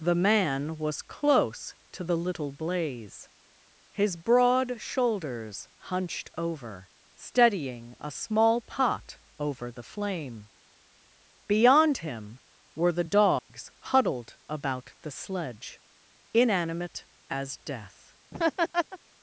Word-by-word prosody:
The 175 +2 +2
man 160 -6 +2
was 155 -1 -3
close 290 -1 +1 0.2
to 180 - -8
the 175 -1 0
little 165 -4 -3
blaze, 150 - -5 0.6
his 200 -4 0
broad 245 +4 +4
shoulders 150 - -2 0.2
hunched 185 -1 -3
over, 120 - -6 0.2
steadying 135 - +2
a 150 - -7
small 225 - +2
pot 260 +2 -2 0.2
over 140 -5 -4
the 120 0 -13
flame. 150 - -6 1.0
Beyond 265 +8 +7
him 115 -7 -9 0.3
were 175 +3 +2
the 175 +1 -1
dogs 205 +5 +2 0.2
huddled 130 - +2
about 135 -4 -5
the 155 - -7
sledge, 160 - -7 0.5
inanimate 175 -7 +1 0.2
as 135 0 -4
death. - - -11
170 Hz, 100 wpm, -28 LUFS, 135-210 Hz, 1.0 s, Beyond